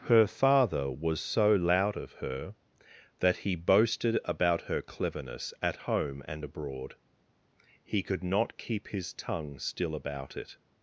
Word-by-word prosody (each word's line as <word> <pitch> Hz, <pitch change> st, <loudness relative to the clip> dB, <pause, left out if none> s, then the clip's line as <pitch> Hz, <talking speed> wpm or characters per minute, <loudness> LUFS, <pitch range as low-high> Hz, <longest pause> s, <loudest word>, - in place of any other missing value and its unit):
Her 115 Hz, -2 st, +8 dB
father 130 Hz, -, +4 dB
was 80 Hz, +4 st, -2 dB
so 105 Hz, -1 st, +4 dB
loud 95 Hz, +2 st, +3 dB
of -, -, -7 dB
her 65 Hz, +1 st, -6 dB, 0.6 s
that 90 Hz, 0 st, +4 dB
he 95 Hz, -2 st, -1 dB
boasted 110 Hz, +6 st, +4 dB
about 85 Hz, -1 st, +2 dB
her -, -, -2 dB
cleverness -, -, -5 dB
at -, -, +1 dB
home 70 Hz, -1 st, -1 dB
and 75 Hz, 0 st, -6 dB
abroad. 70 Hz, -3 st, -7 dB, 0.9 s
He 100 Hz, -, -1 dB
could 95 Hz, -1 st, -3 dB
not 100 Hz, +6 st, +1 dB
keep 110 Hz, -3 st, -4 dB
his 95 Hz, -4 st, -4 dB
tongue 75 Hz, -4 st, -5 dB
still 80 Hz, +4 st, -2 dB
about 70 Hz, -3 st, -6 dB
it. -, -, -8 dB
90 Hz, 145 wpm, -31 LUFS, 75-105 Hz, 0.9 s, Her